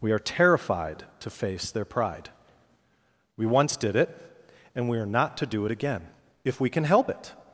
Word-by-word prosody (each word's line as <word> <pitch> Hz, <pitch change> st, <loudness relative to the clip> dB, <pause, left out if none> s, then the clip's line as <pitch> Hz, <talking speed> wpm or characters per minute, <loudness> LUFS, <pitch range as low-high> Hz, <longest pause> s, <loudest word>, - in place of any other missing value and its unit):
We 110 Hz, -, 0 dB
are 110 Hz, -, +3 dB
terrified 175 Hz, +5 st, +2 dB, 0.2 s
to -, -, -10 dB
face 95 Hz, -1 st, -5 dB
their 105 Hz, 0 st, -4 dB
pride. -, -, -4 dB, 1.1 s
We 110 Hz, -, -1 dB
once 140 Hz, +5 st, +4 dB
did 110 Hz, -7 st, -2 dB
it, -, -, +4 dB, 0.6 s
and 120 Hz, -1 st, -2 dB
we 120 Hz, -, 0 dB
are 110 Hz, -, -3 dB
not 150 Hz, +9 st, +1 dB
to -, -, -1 dB
do 110 Hz, -5 st, -3 dB
it 110 Hz, -, -1 dB
again, 115 Hz, -8 st, -4 dB, 0.4 s
if 130 Hz, 0 st, -2 dB
we 130 Hz, -2 st, +2 dB
can 165 Hz, +3 st, 0 dB
help 250 Hz, -, +5 dB
it! -, -, -8 dB
120 Hz, 190 wpm, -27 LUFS, 105-140 Hz, 1.1 s, help